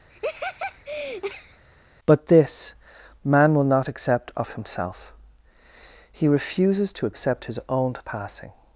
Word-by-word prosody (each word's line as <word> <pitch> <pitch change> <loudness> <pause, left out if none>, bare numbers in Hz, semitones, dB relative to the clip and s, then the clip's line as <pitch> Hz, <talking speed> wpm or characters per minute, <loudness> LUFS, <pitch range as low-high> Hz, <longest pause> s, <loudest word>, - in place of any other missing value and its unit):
But 150 -1 +5
this, 160 -6 +5 0.5
man 145 +2 +5
will 145 -1 +4
not 135 -1 +2
accept 120 -2 0
of - - -6
himself. - - -7 1.0
He 155 - 0
refuses 190 +7 +1
to - - -3
accept 130 -2 0
his 115 - -4
own 130 -1 -1
passing. 100 -4 -6
140 Hz, 105 wpm, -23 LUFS, 130-155 Hz, 1.0 s, But